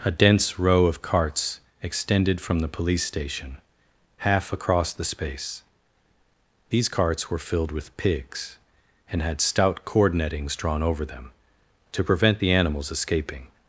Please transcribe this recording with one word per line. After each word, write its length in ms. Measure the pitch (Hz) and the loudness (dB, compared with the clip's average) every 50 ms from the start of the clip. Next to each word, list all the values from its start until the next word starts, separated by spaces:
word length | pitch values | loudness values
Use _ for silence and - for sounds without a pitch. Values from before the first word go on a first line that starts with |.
| - | -2
A 60 | 101 | -2
dense 480 | 85 - 101 101 104 98 - - - | 2 6 6 8 8 6 4 -2 -2
row 300 | - 90 92 92 90 90 | 2 4 6 6 6 6
of 160 | 85 78 - - | 4 2 -2 -4
carts 560 | - - 87 80 78 - - - - - - _ _ _ _ - | 0 0 2 2 0 -2 -6 -6 -6 -10 -12 _ _ _ _ -10
extended 580 | 85 - - - - 104 98 95 95 92 87 | -8 -6 -6 -2 2 2 2 4 2 0 -2
from 200 | - - 92 82 | -2 -2 -2 0
the 60 | 82 | 0
police 360 | 76 - - 85 87 90 87 - | -2 -4 -4 -2 0 0 0 -2
station, 560 | - - 80 71 71 - - 71 65 65 - _ _ _ _ _ _ _ _ _ _ _ | -4 -4 -6 -6 -6 -8 -10 -10 -12 -14 -16 _ _ _ _ _ _ _ _ _ _ _
half 340 | _ - 101 101 98 - - | _ 0 2 2 2 2 -2
across 420 | - - - - 90 87 85 - - | -8 -4 0 2 2 2 2 -2 -4
the 100 | - 85 | -6 -6
space. 580 | - - - 87 71 67 69 - - - - _ _ _ _ _ _ _ _ _ _ _ _ _ _ _ _ _ _ _ _ _ _ | -6 -6 -6 -6 -8 -6 -8 -10 -10 -12 -14 _ _ _ _ _ _ _ _ _ _ _ _ _ _ _ _ _ _ _ _ _ _
These 180 | - 117 120 - | -2 0 0 0
carts 400 | - - 92 82 82 - - - | 0 2 2 2 2 -2 -4 -6
were 160 | 87 80 - | -6 -6 -4
filled 260 | - - 85 80 76 | -2 -2 -2 -2 -2
with 240 | 76 76 - - _ | -4 -8 -8 -10 _
pigs, 600 | - - 101 82 69 65 - - - - - - _ _ _ _ _ _ _ _ _ _ - | -2 0 0 0 0 -4 -10 -12 -12 -12 -12 -16 _ _ _ _ _ _ _ _ _ _ -6
and 100 | - 85 | -4 -4
had 180 | 80 82 78 76 | -2 -4 -2 -2
stout 440 | - - - - 95 95 90 - _ | -2 0 2 4 2 2 2 -2 _
cord 300 | - - 110 101 95 85 | 0 2 4 4 4 2
nettings 400 | 85 80 78 78 73 73 71 - | 0 -2 -2 -4 -6 -6 -6 -8
drawn 260 | - - 82 78 76 | -4 -4 -2 -2 0
over 240 | 78 85 80 73 76 | 0 0 0 -2 -6
them, 240 | 69 - 67 64 - _ _ _ _ _ _ _ _ _ _ _ _ | -8 -10 -16 -18 -20 _ _ _ _ _ _ _ _ _ _ _ _
to 120 | - - 92 | -4 -4 0
prevent 360 | - 95 85 113 110 104 | 0 2 4 4 2 2
the 160 | 101 101 92 92 | 2 2 4 4
animals 380 | 92 90 80 76 73 73 - | 4 4 2 0 -4 -6 -6
escaping. 580 | - - - - 87 80 76 - 76 65 65 - _ _ _ | -6 -6 -4 -2 -2 -2 -2 -4 -12 -16 -18 -20 _ _ _